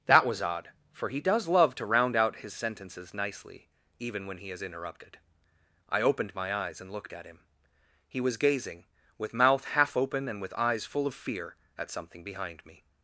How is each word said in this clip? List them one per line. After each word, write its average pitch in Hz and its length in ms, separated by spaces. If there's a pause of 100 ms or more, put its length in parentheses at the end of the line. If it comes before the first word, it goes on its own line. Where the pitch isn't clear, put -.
That 139 180
was 107 160
odd, 85 280 (220)
for - 180
he 135 120
does 190 260
love 165 280
to 120 100
round 120 300
out 110 220
his 104 180
sentences 95 580
nicely, 101 560 (300)
even 101 260
when 95 140
he 98 120
is 92 100
interrupted. 85 580 (680)
I 104 120
opened 120 320
my 95 200
eyes 92 280
and 95 100
looked 101 220
at 87 120
him. 87 160 (680)
He 127 140
was 123 160
gazing, 113 480 (320)
with 107 160
mouth 131 320
half - 300
open 135 320
and 104 140
with 95 140
eyes 117 300
full 143 220
of 135 80
fear, 90 420 (220)
at 85 120
something 85 340
behind 87 420
me. 85 180 (200)